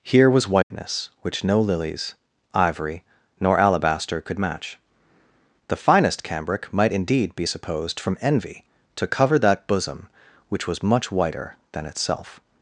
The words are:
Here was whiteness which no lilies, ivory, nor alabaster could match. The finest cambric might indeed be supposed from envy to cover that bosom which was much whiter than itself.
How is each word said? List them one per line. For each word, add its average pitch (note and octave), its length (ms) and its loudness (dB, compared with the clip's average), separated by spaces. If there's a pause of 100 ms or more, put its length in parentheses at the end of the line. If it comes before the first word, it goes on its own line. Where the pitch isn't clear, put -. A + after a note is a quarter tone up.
Here C3 260 6
was B2+ 180 2
whiteness - 640 -2 (100)
which - 220 -6
no G2+ 180 2
lilies, E2 540 -4 (400)
ivory, E2 480 -2 (360)
nor F#2 200 2
alabaster E2 600 2
could F2+ 200 -8
match. F2 400 -6 (880)
The G2 80 -2
finest D3+ 480 2
cambric E2 500 -6
might G#2 200 2
indeed F#2+ 440 -2
be F2 100 -4
supposed E2 560 -6
from - 220 -4
envy A2+ 420 -2 (320)
to F#2+ 120 -4
cover C3+ 320 2
that G2+ 280 2
bosom F2+ 400 -2 (420)
which - 180 -4
was E2+ 160 -4
much A#2 280 2
whiter E2 460 -2 (140)
than D#2 140 -8
itself. - 540 -6 (220)